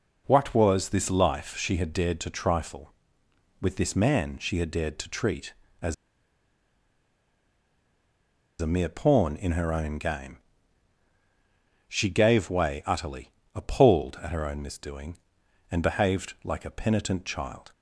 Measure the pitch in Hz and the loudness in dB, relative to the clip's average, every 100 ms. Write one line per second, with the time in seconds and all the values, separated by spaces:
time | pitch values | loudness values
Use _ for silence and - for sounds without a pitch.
0 | _ _ - 135 - 117 107 95 - 98 | _ _ 2 2 4 4 6 4 2 -2
1 | - 92 87 71 - - - 92 87 78 | 0 4 4 2 -10 -8 -4 -2 -2 0
2 | 87 82 90 - 95 85 - 71 71 _ | -2 -2 -6 -4 0 0 -2 -14 -18 _
3 | _ _ _ _ _ _ 95 - 87 95 | _ _ _ _ _ _ -4 -2 -2 2
4 | 117 139 71 69 - 90 82 82 78 71 | 2 2 -2 -6 -4 -2 -2 -2 -4 -6
5 | - - 117 71 - - _ _ 101 80 | -12 -4 -2 -2 -10 -20 _ _ -6 -6
6 | _ _ _ _ _ _ _ _ _ _ | _ _ _ _ _ _ _ _ _ _
7 | _ _ _ _ _ _ _ _ _ _ | _ _ _ _ _ _ _ _ _ _
8 | _ _ _ _ _ - 80 90 85 - | _ _ _ _ _ -6 0 0 0 0
9 | 147 135 78 76 90 85 82 80 78 76 | 4 4 2 -2 -2 0 0 -2 -2 -4
10 | 82 73 67 - _ _ _ _ _ _ | -4 -6 -10 -20 _ _ _ _ _ _
11 | _ _ _ _ _ _ _ _ _ - | _ _ _ _ _ _ _ _ _ -4
12 | 104 87 107 117 87 90 80 73 - 90 | 0 4 6 6 2 0 0 -2 -4 -4
13 | 80 90 - _ _ - - - 131 82 | -4 -10 -14 _ _ -12 -8 6 6 6
14 | 65 - 82 82 76 71 69 - 73 69 | 0 -10 -8 -4 -4 -6 -10 -12 -12 -12
15 | 73 85 _ _ _ _ _ 87 82 - | -12 -14 _ _ _ _ _ 0 0 2
16 | 101 95 - - - 80 - - 117 107 | 2 2 -4 -12 -8 -8 -8 -4 0 0
17 | - 92 - - 67 - - _ | 0 -4 -4 -8 -8 -10 -20 _